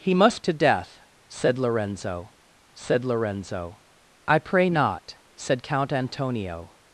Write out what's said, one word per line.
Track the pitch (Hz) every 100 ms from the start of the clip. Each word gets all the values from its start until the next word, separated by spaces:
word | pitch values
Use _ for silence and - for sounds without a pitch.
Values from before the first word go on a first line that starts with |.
"He | 190
must | 185 214 -
to | -
death," | 156 147 98 92 - - _ _
said | - - 127
Lorenzo | 123 117 101 98 104 87 87 _ _ _ _
said | - - 123
Lorenzo. | 127 117 110 98 92 98 87 - _ _ _ _ -
"I | 156
pray | - 185 185
not," | 165 120 87 - - _ -
said | - 127
Count | - 139 139
Antonio. | 139 127 - 135 120 92 82 85 _ _